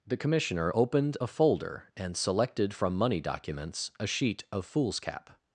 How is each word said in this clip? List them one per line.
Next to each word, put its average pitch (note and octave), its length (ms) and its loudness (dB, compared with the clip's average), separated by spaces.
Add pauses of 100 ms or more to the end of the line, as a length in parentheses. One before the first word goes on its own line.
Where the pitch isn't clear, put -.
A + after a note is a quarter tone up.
The B2+ 120 -2
Commissioner G2 560 2
opened C#3 460 2
a B2 60 -2
folder A2 720 2
and F2+ 200 -6
selected G#2 580 0
from F#2 220 0
money G#2 240 2
documents D2 800 -6
a G#2+ 80 -4
sheet G#2+ 460 -2
of G2 140 -4
foolscap. - 720 -4 (180)